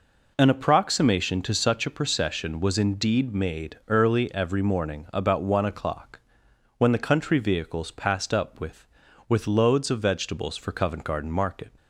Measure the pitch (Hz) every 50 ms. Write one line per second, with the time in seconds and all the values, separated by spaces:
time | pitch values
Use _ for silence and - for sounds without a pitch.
0 | _ _ _ _ _ _ _ - 135 135 131 131 - - 147 160 156 - - -
1 | 165 123 98 90 - - 92 92 92 - 107 - - 117 113 - - 131 - -
2 | 147 - - - 87 76 - - - 82 80 80 90 98 92 107 104 101 98 101
3 | 110 110 113 123 135 123 101 95 95 90 80 80 80 78 - - _ - 110 110
4 | 113 113 117 120 123 - - 98 92 85 95 98 98 101 95 90 80 78 73 73
5 | 78 - - 101 95 101 95 76 87 98 101 101 101 104 101 - - 85 80 -
6 | - _ - - _ _ _ _ _ _ _ _ _ _ _ _ 120 120 120 110
7 | - - 147 156 - - 165 139 110 107 92 85 78 - - 82 82 - - -
8 | - 104 98 95 - - 113 104 - - _ - - 78 - - _ _ _ _
9 | _ _ _ _ _ _ 120 107 - 107 104 107 113 120 131 143 139 - 131 113
10 | 104 101 95 87 - - 95 80 82 80 - - - - - - 98 85 80 80
11 | - - 78 76 73 78 82 92 98 92 - - - - _ _ _